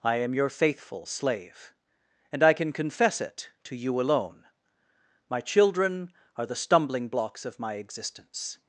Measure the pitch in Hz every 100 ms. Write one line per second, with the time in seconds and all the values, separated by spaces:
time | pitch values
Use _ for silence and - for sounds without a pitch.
0 | 117 120 123 127 139 - 160 139 - 98
1 | 85 - 135 110 90 - - _ _ _
2 | _ _ _ 135 156 156 160 147 151 -
3 | 233 - - - - _ - 123 127 127
4 | 131 143 90 85 _ _ _ _ _ _
5 | _ _ _ 123 - 202 202 180 190 185
6 | 180 _ _ - 117 123 - 170 147 127
7 | 120 127 110 - 123 - 110 104 104 -
8 | - - 87 - - -